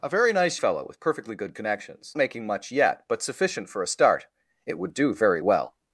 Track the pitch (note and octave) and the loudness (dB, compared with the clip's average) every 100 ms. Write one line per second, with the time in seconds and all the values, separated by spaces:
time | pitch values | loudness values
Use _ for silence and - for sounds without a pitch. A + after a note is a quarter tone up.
0 | C#3+ F#3+ A#3+ G3 F3 - G#2 D#2 - - | -2 2 2 2 0 2 0 0 -6 -6
1 | - - A2 G#2 F#2+ - G#2+ G#2 - - | -4 -4 -8 -8 -8 -6 -4 -4 -6 -20
2 | - D3+ C3 A#2+ G#2+ G2+ - C3 A#2 - | -12 -2 -2 -2 -6 -6 -2 2 2 2
3 | _ A2+ - - F#3 - F#2+ G2+ F2 - | _ -4 -4 -2 -2 -2 -8 -6 -6 4
4 | C#3 D#2 - _ _ _ - E2 F2+ - | 4 4 -4 _ _ _ -10 -8 -6 0
5 | - G#2 G#2+ F2 F2+ F2+ B1+ _ _ | 0 4 4 4 2 2 0 _ _